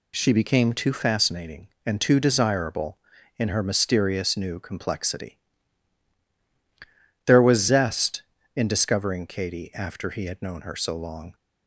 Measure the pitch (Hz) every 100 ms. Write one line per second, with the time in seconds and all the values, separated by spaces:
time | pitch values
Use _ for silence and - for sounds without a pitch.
0 | _ - - 110 110 131 117 113 135 131
1 | 120 110 - 87 82 76 92 _ - 104
2 | - 143 139 - 113 98 82 80 78 -
3 | _ - _ - 110 104 95 - - 113
4 | 98 95 98 - 95 87 - 92 - 78
5 | - - 57 _ _ _ _ _ _ _
6 | _ _ _ _ _ _ _ _ - _
7 | _ _ - 123 123 117 95 135 123 -
8 | - - _ _ _ - 110 104 - 104
9 | 101 90 85 - 90 87 - - 92 -
10 | 92 113 92 90 95 87 90 - - 82
11 | 82 80 82 - _ _